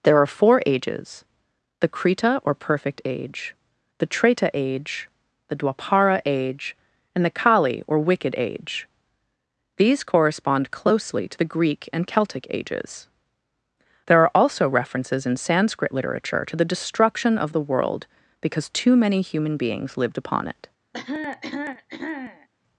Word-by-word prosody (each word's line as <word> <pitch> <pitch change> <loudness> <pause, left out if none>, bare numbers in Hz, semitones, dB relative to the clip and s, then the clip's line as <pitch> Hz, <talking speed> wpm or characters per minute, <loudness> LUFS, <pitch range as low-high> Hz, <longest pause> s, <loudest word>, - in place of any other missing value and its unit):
There 150 -1 +7
are 145 0 +1
four 240 +5 +7
ages: 135 -3 -3 0.5
the - - +3
Krita 230 +9 +1
or 145 - 0
Perfect 145 -1 -3
Age, 475 -1 -7 0.5
the - - 0
Treta 240 +1 +3
Age, 135 +1 -4 0.4
the - - -5
Dwapara 190 +8 +2
Age, 135 -1 -3 0.4
and 180 - +1
the 170 - +3
Kali 225 +5 +3
or 155 0 +1
Wicked 180 +4 0
Age. - - -5 0.9
These 245 +9 +4
correspond 140 -6 +1
closely 220 -1 0
to - - -15
the 165 -1 -1
Greek 160 -2 -1
and 170 +2 -2
Celtic 215 -2 -1
ages. 480 +1 -8 1.0
There 165 -2 +8
are 165 - +6
also 275 - +4
references 130 0 -2
in 125 - +1
Sanskrit 180 - 0
literature 130 -1 -3
to 160 - -8
the 170 +1 +1
destruction 225 +4 +2
of 150 +2 -4
the 155 -3 -1
world 130 -2 -1 0.4
because 155 -2 -3
too 250 0 +4
many 200 -4 +3
human 155 -3 -3
beings 125 +1 -4
lived 120 -3 -2
upon - - -4
it. - - -15
160 Hz, 135 wpm, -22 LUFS, 140-205 Hz, 1.0 s, There